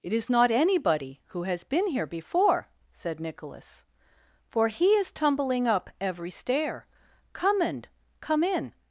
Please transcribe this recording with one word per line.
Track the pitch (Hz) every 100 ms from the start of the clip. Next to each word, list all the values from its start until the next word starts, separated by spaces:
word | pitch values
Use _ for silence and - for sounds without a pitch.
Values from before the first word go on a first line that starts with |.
'It | 175
is | 226 214
not | 240 240
anybody | 233 339 370 202 156 135 135 _
who | 175
has | 180 180
been | - 302 403
here | 262 151
before,' | 170 - 349 403 151 - _ _
said | - 170 156
Nicholas, | 160 151 147 135 - - _ _ _ _ _ _ _
'for | 226 226
he | 214 370
is | 415 381
tumbling | - 302 277 269 254 247
up | 196 - -
every | 196 175 170
stair. | - - 269 302 135 _ _ _ _ _
Come | - 381 415
and, | 262 135 - _ _ _
come | - 302
in. | 359 359 131 _ _